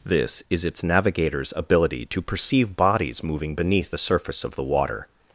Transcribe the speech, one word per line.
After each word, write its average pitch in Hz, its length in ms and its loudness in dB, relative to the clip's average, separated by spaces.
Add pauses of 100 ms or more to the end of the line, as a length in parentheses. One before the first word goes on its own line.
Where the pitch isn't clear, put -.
This 76 460 0
is 85 160 -2
its - 180 0
navigator's 85 720 0
ability 80 520 2
to - 140 -2
perceive 107 540 0
bodies 92 480 2
moving 76 320 -4
beneath 87 400 0
the 76 80 -4
surface - 460 -2
of - 120 -8
the 69 80 -4
water. 67 440 -2 (260)